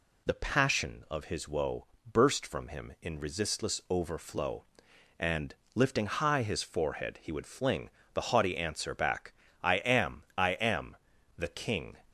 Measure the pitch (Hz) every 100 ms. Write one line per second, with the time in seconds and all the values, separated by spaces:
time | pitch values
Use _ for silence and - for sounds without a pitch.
0 | _ _ - - - 151 135 - - 57
1 | - 78 - 80 - 73 71 62 - _
2 | 117 113 139 - - 71 64 73 58 -
3 | 87 76 76 85 104 - 101 - _ 90
4 | 82 80 - 107 69 55 - - _ -
5 | - _ 85 80 69 - _ 107 131 -
6 | 104 - 151 143 107 82 - 87 76 64
7 | 57 - - 73 - - 131 85 58 _
8 | _ - - 120 98 82 104 - - -
9 | 76 55 - _ - _ 90 92 120 123
10 | 78 62 - - 90 92 113 87 62 -
11 | _ _ _ - 82 - - 98 57 -
12 | -